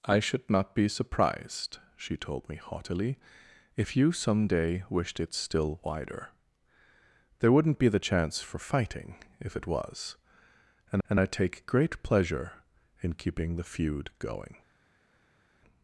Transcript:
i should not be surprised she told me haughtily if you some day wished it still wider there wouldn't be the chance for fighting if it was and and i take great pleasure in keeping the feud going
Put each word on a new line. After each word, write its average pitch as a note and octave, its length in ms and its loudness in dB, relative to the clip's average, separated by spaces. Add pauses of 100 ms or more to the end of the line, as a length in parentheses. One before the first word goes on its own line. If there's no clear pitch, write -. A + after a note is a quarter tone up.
i G#2 140 4
should - 300 -2
not G2 240 2
be G#2 140 4
surprised - 880 -2 (180)
she - 220 -6
told - 320 -8
me D2+ 60 -8
haughtily F2+ 640 -4 (560)
if - 220 -2
you D3 160 6
some G#2+ 340 2
day F2 420 2
wished F2 300 -2
it E2 140 -4
still D#2 500 -2
wider - 460 -8 (1080)
there A#2 120 6
wouldn't D3+ 280 6
be B2+ 100 6
the G2+ 100 4
chance E2+ 420 0
for - 180 -10
fighting - 600 -4 (200)
if - 160 -8
it - 100 -6
was - 480 -6 (760)
and G2 180 2
and G2 120 4
i F#2+ 60 6
take - 400 -2
great - 360 0
pleasure F2 600 0 (380)
in E2+ 120 -2
keeping E2+ 420 -4
the E2+ 80 -6
feud D2+ 460 -4 (100)
going A1+ 360 -10 (1300)